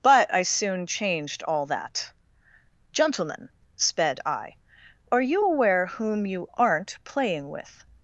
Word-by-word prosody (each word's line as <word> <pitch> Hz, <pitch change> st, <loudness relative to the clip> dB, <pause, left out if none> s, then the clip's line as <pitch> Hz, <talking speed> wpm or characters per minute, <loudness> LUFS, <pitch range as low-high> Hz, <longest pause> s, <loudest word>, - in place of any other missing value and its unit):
But 270 Hz, +2 st, +8 dB
I 185 Hz, -, +5 dB
soon 185 Hz, 0 st, 0 dB
changed 170 Hz, -8 st, -2 dB
all 150 Hz, -3 st, -1 dB
that. -, -, -4 dB, 0.8 s
"'Gentlemen,' 310 Hz, -2 st, 0 dB, 0.3 s
sped -, -, +2 dB
I, -, -, -4 dB, 0.6 s
'are 245 Hz, +1 st, +5 dB
you 340 Hz, +11 st, +2 dB
aware 210 Hz, -, +3 dB
whom 215 Hz, -2 st, -3 dB
you 190 Hz, -2 st, -6 dB
aren't 235 Hz, -5 st, +1 dB
playing 170 Hz, -, -3 dB
with? -, -, -13 dB
205 Hz, 125 wpm, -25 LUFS, 180-255 Hz, 0.8 s, But